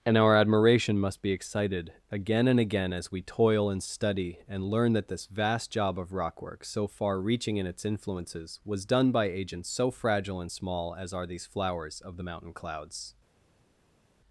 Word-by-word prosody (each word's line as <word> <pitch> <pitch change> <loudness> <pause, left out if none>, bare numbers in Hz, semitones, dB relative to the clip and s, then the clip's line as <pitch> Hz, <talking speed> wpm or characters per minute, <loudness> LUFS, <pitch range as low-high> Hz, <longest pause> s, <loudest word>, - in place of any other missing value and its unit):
And 115 -1 +5
our 110 0 +8
admiration 110 0 +6
must 100 -1 -2
be 100 - 0
excited 95 -2 -3 0.2
again 110 +4 +2
and 125 -1 +6
again 100 -5 +1
as 90 -1 -6
we 95 -2 -5
toil 105 +1 +3
and 95 -2 -3
study 95 -5 -3
and 95 -1 -6
learn 115 +4 +3
that 105 -4 0
this 90 -1 -7
vast 110 +3 -1
job 95 -4 -1
of 90 0 -9
rockwork, 85 -3 -6
so 105 -1 -3
far 100 -2 -2
reaching 110 +1 0
in 95 -2 -2
its 90 +4 -9
influences, 90 -5 -6
was 100 -2 -4
done 130 +4 +4
by 115 -4 +3
agents 90 -2 -6
so 125 +1 +1
fragile 100 -7 -1
and 85 - -9
small 85 -2 -5
as 95 0 -9
are 90 -1 -5
these 85 -2 -10
flowers 90 -6 -4
of 95 -2 -14
the 90 - -10
mountain 85 -1 -10
clouds. - - -10
100 Hz, 185 wpm, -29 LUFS, 90-110 Hz, 0.2 s, our